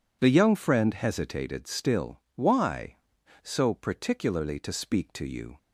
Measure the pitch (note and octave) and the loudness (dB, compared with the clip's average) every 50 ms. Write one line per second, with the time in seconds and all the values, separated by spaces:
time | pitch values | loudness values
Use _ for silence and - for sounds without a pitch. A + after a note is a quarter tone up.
0 | _ _ _ _ C3 C3 B2+ E3+ G#3 A3 G#3+ - - - C#3 A2+ A2 A2 - - | _ _ _ _ 4 6 6 8 6 6 4 2 2 2 4 4 4 2 0 0
1 | - A2+ - - D2+ - - C#2+ C2+ B1 C2+ C2 - - - - - C#3+ A#2+ F#2 | -4 -2 -2 -2 -6 -4 -4 -6 -6 -6 -8 -10 -8 -8 -10 -4 -2 0 0 0
2 | C2+ A#1 A#1 _ _ _ _ - B2+ F3+ B3+ C4 G3 G#2+ C#2+ B1 G#1+ - _ _ | -2 -6 -10 _ _ _ _ -2 0 2 2 2 0 -2 -4 -6 -10 -14 _ _
3 | _ _ _ _ _ _ - _ _ - - - C3+ A#2+ G#2 _ - A2 F2+ _ | _ _ _ _ _ _ -20 _ _ -8 -2 0 0 0 0 _ -4 -6 -4 _
4 | - - A#3+ _ - B2+ F#2 E2 D2+ D2+ D2 C#2+ - - F2+ - - _ A2+ G2 | -4 -4 -4 _ -2 -2 0 0 -2 -4 -6 -6 -8 -8 -8 -8 -4 _ -2 -2
5 | E2 _ _ - D2+ C2+ C2 A#1+ A1+ A#1 B1 - _ _ | -2 _ _ -10 -8 -8 -8 -10 -12 -12 -16 -20 _ _